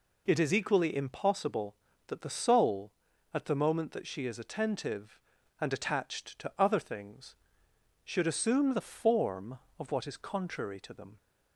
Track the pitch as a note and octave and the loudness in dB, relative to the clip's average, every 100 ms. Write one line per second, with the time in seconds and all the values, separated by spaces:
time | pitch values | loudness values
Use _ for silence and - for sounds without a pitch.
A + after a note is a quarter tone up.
0 | _ _ - D#3 D3+ G#3 - G3 E3 C#3 | _ _ 2 4 4 2 4 4 4 0
1 | C3+ - G3 G3 C#3+ A2 G#2 _ _ _ | -4 0 0 2 -2 -2 -4 _ _ _
2 | - - - - - B3 C#3+ G2 G#2 _ | -10 -8 -8 -2 4 6 6 2 -6 _
3 | _ _ _ D3+ - C#3+ D3+ D#3+ D#3+ - | _ _ _ -6 -2 2 2 2 -2 -8
4 | - - B2+ A2+ A2+ - A3 G#3 B2+ G#2 | -8 -6 -6 -6 -8 -2 -2 -2 -4 -4
5 | G#2+ - _ _ _ _ C#3+ C3 - D3 | -8 -20 _ _ _ _ -2 -2 -2 -2
6 | - - - - - - G3 G3 - G#2+ | -2 -10 -12 -12 -12 2 2 2 -2 -10
7 | G2+ A#2 - _ _ _ _ _ _ _ | -10 -16 -20 _ _ _ _ _ _ _
8 | - - E3 - A3+ C4 C#4 A#3+ - - | -4 0 0 0 2 4 4 0 -4 2
9 | G#3+ A#3 A#2+ F#2+ G#2 C3 _ - C#3+ C3+ | 2 4 0 -2 -8 -12 _ -12 -4 -4
10 | C#3 - - G3 F3+ - G#2+ G2 - A2+ | -4 -10 -6 -4 -4 -6 -6 -8 -12 -14
11 | F#2+ G#2+ _ _ _ | -16 -18 _ _ _